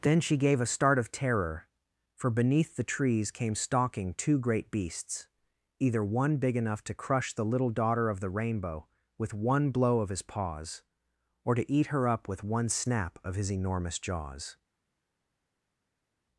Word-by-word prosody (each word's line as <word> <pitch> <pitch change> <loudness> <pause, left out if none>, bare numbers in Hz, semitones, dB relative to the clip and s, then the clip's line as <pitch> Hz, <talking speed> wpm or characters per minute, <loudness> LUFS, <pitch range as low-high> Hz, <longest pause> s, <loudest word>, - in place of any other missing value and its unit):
Then 150 +3 +6
she 155 -1 +2
gave 140 0 +4
a 120 - +1
start 140 +5 +5
of 120 -3 0
terror, 95 - -1 0.5
for 130 - 0
beneath 135 +8 +3
the 125 - -1
trees 115 -7 +1
came 115 -2 -3
stalking 110 -6 0
two 150 - +2
great 115 -3 -1
beasts, 95 -7 -5 0.5
either 120 -5 +2
one 130 +9 +2
big 130 -2 +1
enough 105 -3 -2
to - - -6
crush 130 -2 -1
the 115 - -2
little 125 +3 +1
Daughter 115 0 +2
of 105 -3 -3
the 95 -2 -4
Rainbow 95 -6 -4 0.3
with 110 0 -4
one 135 +7 +2
blow 125 -2 +3
of 105 -3 -2
his 95 -2 -4
paws, 85 -6 -7 0.6
or 120 - +3
to 120 +1 -1
eat 150 +1 +4
her 140 -4 +1
up 115 -2 0
with 95 +1 -7
one 115 +3 0
snap 110 -4 0
of 95 0 -6
his 100 -1 -2
enormous 95 -3 -2
jaws. 75 -8 -7
115 Hz, 170 wpm, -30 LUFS, 100-130 Hz, 0.6 s, Then